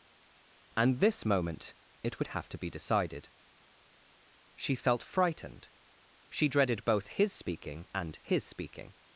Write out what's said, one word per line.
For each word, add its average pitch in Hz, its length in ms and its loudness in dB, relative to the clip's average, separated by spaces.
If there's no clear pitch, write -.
And 123 240 4
this 214 260 4
moment 90 480 0
it 117 160 -4
would - 100 -2
have - 220 -6
to - 80 -8
be 87 120 -4
decided. 82 600 -2
She - 180 -2
felt 123 280 2
frightened. - 680 -2
She - 180 2
dreaded 127 360 2
both 107 240 2
his 202 240 2
speaking 82 640 -4
and 85 280 -4
his - 220 0
speaking. - 500 -6